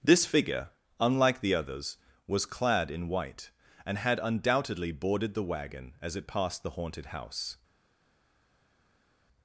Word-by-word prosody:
This 175 0 +9
figure, 150 -4 +2 0.3
unlike 130 +2 +5
the 100 -2 +3
others, 70 -2 -3 0.3
was 100 0 +1
clad 115 -10 +2
in 85 +4 -5
white, 85 -7 -4 0.3
and 100 +2 -2
had 120 +1 +2
undoubtedly 115 -5 +1
boarded 100 +7 -1
the 110 - 0
wagon 70 -7 -7
as - - -5
it - - -7
passed - - -2
the - - -5
haunted 85 -2 -7
house. - - -6
100 Hz, 135 wpm, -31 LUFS, 85-120 Hz, 0.3 s, This